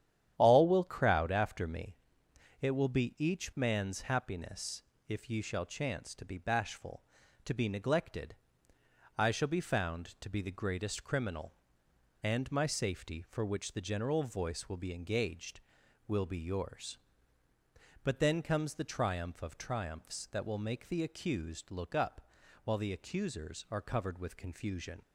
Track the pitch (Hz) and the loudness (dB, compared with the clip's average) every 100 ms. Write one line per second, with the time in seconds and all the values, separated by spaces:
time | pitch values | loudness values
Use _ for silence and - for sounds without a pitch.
0 | _ _ _ - 117 127 170 185 180 - | _ _ _ 6 10 10 10 4 2 2
1 | 123 85 82 98 107 - 85 82 87 - | 6 6 4 2 0 -2 -4 -4 -8 -14
2 | _ _ _ _ - - 135 135 135 127 | _ _ _ _ -20 -2 0 2 4 4
3 | 120 - 151 190 - - 123 104 98 95 | 2 2 0 0 -4 0 2 2 0 -4
4 | - 127 - 90 82 - - - _ _ | -2 -2 -2 -8 -8 -8 -8 -8 _ _
5 | - 107 - 113 - 98 87 - 143 92 | -6 -6 -2 -2 -2 -4 -4 -4 -4 -4
6 | - - 92 90 - 113 104 - - - | -8 -14 -10 -6 2 2 0 -10 -12 -12
7 | _ _ - _ - 120 113 101 120 160 | _ _ -20 _ -6 0 2 2 2 2
8 | - - 71 - _ _ _ _ _ _ | 2 -8 -8 -14 _ _ _ _ _ _
9 | - - 110 113 147 175 - 117 85 82 | -10 2 2 4 2 0 2 2 2 -2
10 | 87 - 98 104 92 92 101 92 104 - | -8 -12 -4 -2 -2 -2 -2 0 -2 -6
11 | - 143 110 80 78 _ _ _ _ _ | -2 0 0 -4 -10 _ _ _ _ _
12 | _ _ 107 120 131 139 151 - 104 90 | _ _ 0 0 0 0 0 2 0 -2
13 | - 82 85 - 104 101 - 110 90 104 | -6 -8 -6 -4 -2 -2 -4 -6 -2 -2
14 | 120 156 135 101 85 85 - 92 92 87 | 0 0 0 -2 -2 -4 -8 -6 -4 -6
15 | 85 113 101 85 - - _ _ _ _ | 0 0 0 -4 -14 -16 _ _ _ _
16 | - 104 90 92 82 95 87 - - - | 0 0 2 -2 -2 -2 -2 -8 -12 -12
17 | _ _ _ _ _ _ _ _ - - | _ _ _ _ _ _ _ _ -20 -6
18 | 139 127 151 165 156 156 151 - 147 - | -4 2 2 2 2 0 0 -4 -6 0
19 | 113 87 87 - 82 - - 123 85 80 | 0 0 -4 -6 -10 -10 -4 -4 -4 -8
20 | - - - 107 98 104 107 123 - 175 | -10 -12 -6 -6 -4 -2 -2 -4 -4 -4
21 | 160 - 185 110 80 80 - 92 87 151 | -4 -4 -2 -2 -4 -10 -10 -8 -2 0
22 | 123 - - _ - - - 107 104 92 | -2 -4 -20 _ -20 -10 -2 0 0 -4
23 | - 185 202 98 78 85 - 104 - 123 | -4 -4 -4 -6 -10 -12 -6 -6 -2 -2
24 | 95 87 90 - 92 - 107 90 - 82 | -2 -4 -8 -8 -10 -6 -4 -4 -6 -12
25 | _ | _